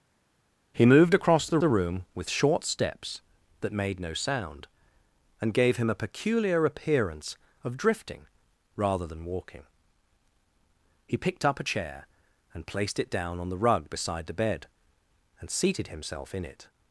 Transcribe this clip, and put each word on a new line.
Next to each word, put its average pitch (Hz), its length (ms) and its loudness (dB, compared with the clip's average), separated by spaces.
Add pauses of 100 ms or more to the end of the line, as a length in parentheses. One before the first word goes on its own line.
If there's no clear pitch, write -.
(760)
He 117 100 8
moved 160 280 10
across 170 340 4
the 156 160 2
the 151 160 4
room 92 320 0 (100)
with 90 160 -8
short - 360 2
steps - 560 -4 (400)
that 104 100 -4
made 98 300 -2
no 82 100 -6
sound, 82 560 -6 (720)
and 110 140 -2
gave 123 240 4
him 117 120 0
a 107 60 0
peculiar 190 720 0
appearance 120 720 -2 (260)
of 127 140 -6
drifting - 480 -2 (500)
rather 95 300 0
than 80 180 -10
walking. 87 380 -8 (1400)
He - 100 -2
picked - 300 -2
up 139 120 2
a - 120 -6
chair 73 400 -6 (440)
and 95 140 -10
placed 101 320 -2
it - 140 -2
down 87 280 -2
on 90 100 -6
the 92 100 -4
rug 104 320 4
beside 82 340 -6
the 85 80 -10
bed 107 320 -2 (760)
and 113 120 -12
seated - 360 -2
himself 76 460 -10
in 92 100 -6
it. 69 220 -14 (240)